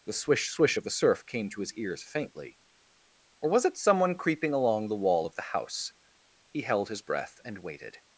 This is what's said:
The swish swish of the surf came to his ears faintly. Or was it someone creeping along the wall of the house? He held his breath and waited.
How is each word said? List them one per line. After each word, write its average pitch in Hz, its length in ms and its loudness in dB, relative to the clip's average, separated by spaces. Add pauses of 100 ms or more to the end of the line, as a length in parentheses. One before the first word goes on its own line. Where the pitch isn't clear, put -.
The 104 80 -6
swish - 360 0
swish - 300 2
of 104 80 -4
the 104 80 -8
surf - 340 2
came 107 240 -6
to 104 120 -10
his 95 120 -6
ears 98 300 -6
faintly. 80 560 -8 (840)
Or 151 80 0
was 233 160 4
it 349 120 0
someone 185 400 4
creeping 156 360 -2
along 110 360 2
the 107 80 0
wall 90 300 4
of 82 120 -8
the - 60 -8
house? - 500 -6 (600)
He 147 100 -4
held 101 260 0
his 107 140 -8
breath 71 420 -6
and 104 160 -12
waited. 73 380 -14 (200)